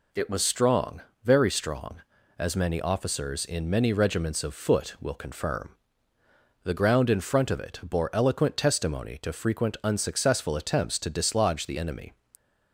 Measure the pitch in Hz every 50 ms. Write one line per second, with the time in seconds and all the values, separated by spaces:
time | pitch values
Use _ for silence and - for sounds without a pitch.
0 | _ _ _ 101 95 - 98 95 - - - - 123 123 127 98 65 - - 85
1 | - _ _ _ - 113 131 143 131 95 - - - 80 73 69 - - - -
2 | - _ _ _ _ _ _ - 85 87 - 92 90 85 82 82 - 85 95 95
3 | - 90 - - 71 71 69 71 - - 85 85 82 82 92 113 123 117 107 101
4 | 104 101 - 95 82 80 76 - - 76 - - - - 127 73 - - - -
5 | - 71 71 - - 69 - - - 80 65 - - - - _ _ _ _ _
6 | _ _ _ _ _ _ _ _ _ _ _ _ _ 92 87 - 101 107 120 131
7 | 127 120 110 95 - - - 135 131 - 87 67 50 - - - - 87 - 85
8 | 82 - - 104 123 135 131 - 156 139 - - - 147 139 - - 82 71 64
9 | 60 55 60 - - 90 85 - - 113 110 - 120 110 - - - 107 107 101
10 | - - - - - 135 127 - - - 76 76 - - - 143 78 58 - -
11 | - - 76 85 85 - - 110 110 95 82 76 - - 69 73 80 82 69 53
12 | - - _ _ _ _ - _ _ _ _ _ _ _